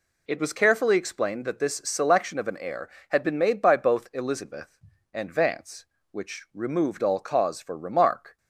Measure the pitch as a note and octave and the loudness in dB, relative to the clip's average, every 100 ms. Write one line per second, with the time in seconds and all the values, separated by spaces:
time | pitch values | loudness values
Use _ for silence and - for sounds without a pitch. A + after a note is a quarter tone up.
0 | _ _ - C#3+ D3+ - G#3+ A3 A#3+ F#3+ | _ _ -10 -6 -6 2 4 4 4 2
1 | - - G#2 A2+ B2+ - C#3+ - - - | 0 -4 -2 -2 -6 -2 -4 -2 -6 -2
2 | D3 F#3 - C#3+ A2 F#2+ F2+ B1+ - - | 4 4 2 -6 -6 -6 -8 -8 -12 -18
3 | _ D3 E3+ D3+ F#3 G#3+ F#3 C#3 B2+ A#2+ | _ 0 0 0 0 4 4 4 4 2
4 | - C3+ B2+ C3 F2+ D2 - _ - _ | -2 -8 -4 -6 -8 -14 -16 _ -20 _
5 | _ A2 G2+ E2+ D#3 - - - _ _ | _ -10 -4 0 0 0 -14 -20 _ _
6 | _ G#2 F#2+ - - G2 A#2+ E3 D3 G2 | _ -10 -10 -12 -16 -8 -4 -2 -2 0
7 | G#2 F#2+ - C#3 F#2 D#2+ - E2 F2 C#3+ | 0 0 0 0 0 -2 -10 -10 -4 2
8 | D3+ - - _ | 2 0 -14 _